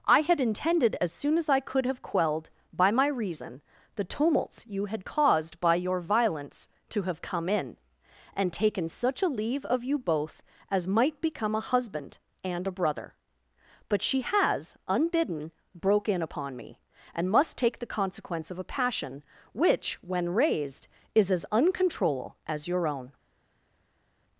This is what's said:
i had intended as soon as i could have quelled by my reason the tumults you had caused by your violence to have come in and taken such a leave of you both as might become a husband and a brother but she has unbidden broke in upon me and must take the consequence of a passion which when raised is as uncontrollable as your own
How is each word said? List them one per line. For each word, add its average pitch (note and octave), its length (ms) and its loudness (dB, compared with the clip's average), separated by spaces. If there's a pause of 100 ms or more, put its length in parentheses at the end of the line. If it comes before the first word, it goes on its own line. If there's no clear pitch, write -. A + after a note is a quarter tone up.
i B3+ 160 6
had D4 200 2
intended B3+ 580 2
as F3 120 0
soon D4+ 260 0
as E4+ 100 0
i C4+ 120 4
could C4 260 -2
have B3 160 -4
quelled D#3+ 480 0 (240)
by F3+ 180 4
my B3+ 160 2
reason E3+ 540 -4 (340)
the G3+ 80 -2
tumults C4+ 640 0
you G3 200 -4
had F#3+ 200 -8
caused F3 540 2
by E3+ 160 4
your F3+ 240 -2
violence F3 680 -2 (220)
to G3+ 140 -2
have E3+ 180 -4
come E3+ 260 -4
in F3 300 -2 (580)
and F#3+ 160 0
taken G3+ 380 0
such - 320 -2
a F#4 80 2
leave B3 360 -2
of B3 180 -2
you C4+ 140 -2
both D#3+ 440 -2 (280)
as F3+ 180 0
might A#3 340 0
become A3+ 320 -2
a G#3+ 80 -2
husband G#3+ 560 -2 (260)
and F3+ 240 -4
a F#3+ 40 -2
brother D3 420 -2 (760)
but G3+ 120 2
she C4+ 200 2
has E3 540 0 (120)
unbidden G#3+ 640 0 (240)
broke G#3 340 2
in F3+ 140 0
upon C#3 340 -6
me A#2+ 240 -14 (340)
and F#3 160 0
must A#3+ 280 4
take A#3 220 0
the A#3 60 -6
consequence F3+ 640 -4
of E3+ 80 -8
a F#3 60 -8
passion D3+ 580 -4 (300)
which C4+ 480 0
when F3 300 -2
raised F3+ 580 -2 (260)
is F#3+ 160 4
as F3 220 2
uncontrollable A3+ 920 2
as D3+ 220 -4
your F3 200 0
own C3+ 240 -6 (1300)